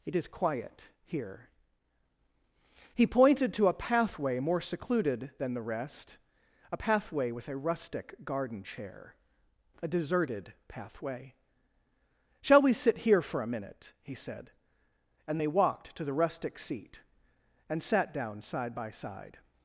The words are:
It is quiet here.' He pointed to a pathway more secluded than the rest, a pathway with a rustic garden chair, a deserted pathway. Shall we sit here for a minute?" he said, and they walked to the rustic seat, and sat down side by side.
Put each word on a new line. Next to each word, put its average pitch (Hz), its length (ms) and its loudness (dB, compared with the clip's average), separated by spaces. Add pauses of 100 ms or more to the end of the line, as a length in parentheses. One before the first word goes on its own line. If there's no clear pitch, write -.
It 156 100 -4
is 170 120 0
quiet - 600 -4 (140)
here.' 110 480 -8 (1400)
He 240 100 8
pointed 262 480 6
to 208 140 6
a 175 60 6
pathway 160 640 0
more 165 220 2
secluded 139 760 0
than 127 160 -2
the 123 80 -4
rest, 113 560 -6 (540)
a 175 60 -4
pathway 156 560 0
with 120 180 -10
a 135 60 -6
rustic 143 680 -6
garden 131 400 -4
chair, 101 520 -14 (680)
a 165 60 -6
deserted 143 680 -2 (140)
pathway. 127 680 -10 (1040)
Shall 277 220 8
we 269 100 4
sit - 260 2
here 208 220 6
for 143 220 -4
a 113 100 -4
minute?" - 400 -10 (120)
he 139 100 -10
said, - 380 -12 (760)
and 156 160 -2
they 151 80 0
walked 160 480 0
to 165 80 -6
the 139 100 -2
rustic 156 440 0
seat, - 440 -8 (680)
and 160 120 0
sat 185 300 2
down 110 300 -4
side 120 320 -6
by 113 160 -6
side. 101 480 -12 (260)